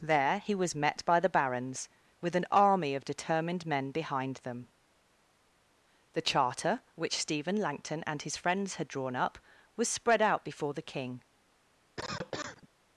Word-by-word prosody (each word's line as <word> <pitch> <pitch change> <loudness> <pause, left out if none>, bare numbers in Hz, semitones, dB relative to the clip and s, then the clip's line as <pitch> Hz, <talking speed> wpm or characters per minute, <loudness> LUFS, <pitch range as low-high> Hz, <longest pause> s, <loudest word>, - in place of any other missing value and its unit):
There 155 +3 +4
he 210 0 -2
was 180 -4 0
met 150 0 0
by 170 -1 +6
the 190 +2 +3
barons, 130 -7 0 0.3
with 175 +1 -2
an 180 +1 +2
army 195 -8 +6
of 135 - -6
determined 165 +4 -2
men 135 -3 -1
behind 135 -4 -3
them. 125 -1 -11 1.4
The - - -2
charter - - +2
which - - -1
Stephen 160 +6 -1
Langton 160 -4 -3
and 150 -2 -3
his 155 - -4
friends 185 +2 0
had 160 -3 -6
drawn 130 -2 -5
up - - -1 0.4
was 235 0 +1
spread 230 -2 +4
out 215 -1 +4
before 145 -1 -5
the 160 - -8
king. 125 -4 -8
155 Hz, 150 wpm, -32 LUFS, 135-180 Hz, 1.4 s, by